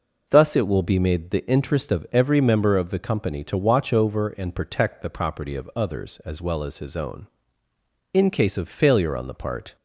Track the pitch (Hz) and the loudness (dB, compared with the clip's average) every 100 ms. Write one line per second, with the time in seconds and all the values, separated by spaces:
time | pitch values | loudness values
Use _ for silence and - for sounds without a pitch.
0 | _ _ _ 143 156 151 101 98 87 95 | _ _ _ 6 6 2 2 2 2 2
1 | 92 90 85 98 - 131 139 139 - 87 | 2 0 -2 -4 0 0 2 -2 0 -4
2 | - 123 131 147 127 110 104 98 87 95 | 0 0 2 2 4 4 4 2 0 -6
3 | - 107 87 73 73 98 104 127 - 113 | -4 -4 -4 -6 -4 -2 2 2 2 0
4 | 110 107 104 95 92 - 80 - 110 - | 2 -2 -4 -6 -8 -6 -6 -2 -2 -2
5 | 85 - 80 - 71 69 - - 101 67 | -12 -4 -6 -4 -8 -8 -8 -6 -4 -4
6 | 50 - - 78 87 82 71 - 71 82 | -10 -14 -12 -6 -4 -4 -6 -8 -8 -8
7 | 69 50 - _ _ _ _ _ _ _ | -8 -10 -18 _ _ _ _ _ _ _
8 | _ 190 196 - 101 - 85 - 147 117 | _ 0 2 2 0 0 -8 0 4 4
9 | 80 64 64 - 69 60 - _ | 2 -4 -8 -8 -8 -8 -10 _